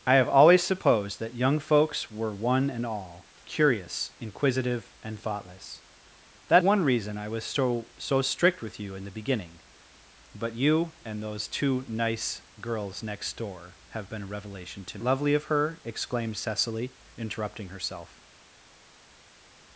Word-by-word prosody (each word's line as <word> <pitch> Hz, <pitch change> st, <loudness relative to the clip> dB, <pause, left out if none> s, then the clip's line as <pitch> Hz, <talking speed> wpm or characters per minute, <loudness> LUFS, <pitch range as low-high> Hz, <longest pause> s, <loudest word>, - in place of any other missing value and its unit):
I 130 Hz, +1 st, +7 dB
have 130 Hz, -2 st, +6 dB
always 170 Hz, +6 st, +9 dB
supposed 110 Hz, -, +2 dB
that 115 Hz, +2 st, -6 dB
young 130 Hz, +5 st, +3 dB
folks 150 Hz, 0 st, +3 dB
were 110 Hz, 0 st, -4 dB
one 130 Hz, +6 st, +1 dB
and 120 Hz, -2 st, -4 dB
all 95 Hz, -5 st, -8 dB, 0.2 s
curious, 120 Hz, -, +1 dB
inquisitive, 125 Hz, +1 st, -1 dB
and 110 Hz, -1 st, -8 dB
thoughtless. 100 Hz, -4 st, -8 dB, 0.7 s
That 175 Hz, +2 st, +8 dB
one 195 Hz, +2 st, +5 dB
reason 115 Hz, -8 st, +1 dB
I 105 Hz, 0 st, -7 dB
was 110 Hz, 0 st, -5 dB
so 120 Hz, -4 st, 0 dB
so 135 Hz, -1 st, +1 dB
strict 135 Hz, +3 st, +3 dB
with 110 Hz, -, -9 dB
you 100 Hz, -2 st, -8 dB
in 95 Hz, -, -10 dB
the 100 Hz, -, -10 dB
beginning. 100 Hz, -6 st, -4 dB, 0.7 s
But 115 Hz, +2 st, -5 dB
you 155 Hz, +6 st, +3 dB
and 105 Hz, -1 st, -7 dB
those 105 Hz, 0 st, -5 dB
two 130 Hz, -2 st, 0 dB
nice 115 Hz, 0 st, -2 dB, 0.2 s
girls 110 Hz, -4 st, -5 dB
next 105 Hz, -2 st, -5 dB
door 90 Hz, -5 st, -9 dB
have 105 Hz, -4 st, -8 dB
been 110 Hz, -2 st, -8 dB
a 100 Hz, +1 st, -10 dB
revelation 100 Hz, -2 st, -10 dB
to 90 Hz, -, -10 dB
lovely 135 Hz, +3 st, +2 dB
of 150 Hz, +1 st, 0 dB
her?" 150 Hz, +2 st, +1 dB
exclaimed 115 Hz, -1 st, -4 dB
Cecily, 115 Hz, +3 st, -1 dB, 0.2 s
interrupting 105 Hz, -3 st, -6 dB
herself. 95 Hz, -1 st, -8 dB
115 Hz, 150 wpm, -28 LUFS, 105-135 Hz, 0.7 s, always